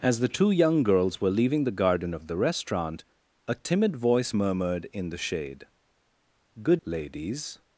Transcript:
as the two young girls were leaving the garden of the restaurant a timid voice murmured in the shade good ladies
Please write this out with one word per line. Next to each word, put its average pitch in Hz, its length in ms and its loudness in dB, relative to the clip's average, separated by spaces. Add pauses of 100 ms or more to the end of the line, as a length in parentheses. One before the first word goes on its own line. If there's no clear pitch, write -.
as 123 180 2
the 123 80 2
two 190 220 2
young 165 320 4
girls 95 400 2
were 98 80 2
leaving 123 340 2
the 127 60 0
garden 90 460 0
of 78 100 -10
the 82 100 -6
restaurant 90 680 -2 (440)
a 117 60 -2
timid 190 420 0
voice 120 380 2
murmured 92 640 0
in 92 160 -6
the 82 80 -8
shade 71 480 -8 (960)
good 165 220 2
ladies 90 720 -8 (200)